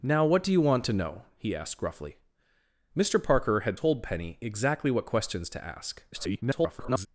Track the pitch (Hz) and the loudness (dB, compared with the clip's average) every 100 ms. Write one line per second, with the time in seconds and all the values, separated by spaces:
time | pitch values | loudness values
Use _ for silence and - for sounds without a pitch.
0 | 131 156 156 185 190 185 147 127 127 101 | 0 2 4 4 4 4 6 4 2 0
1 | 82 92 - _ 110 80 78 - 85 - | -2 -6 -18 _ -6 -4 -6 -6 -6 -6
2 | 73 - _ _ _ _ _ _ _ - | -14 -14 _ _ _ _ _ _ _ -2
3 | 202 214 - 135 - 107 107 95 160 139 | 2 2 4 4 4 2 0 0 0 0
4 | - 87 82 - 117 101 131 151 147 120 | -2 -6 -6 -8 -8 -2 0 2 2 0
5 | - 113 - 95 85 - 85 - - - | 0 -2 -2 -6 -8 -10 -10 -12 -12 -14
6 | _ - - 101 120 - 165 - - 127 | _ -8 -6 -2 -2 0 -2 -2 -4 -2
7 | 98 | -2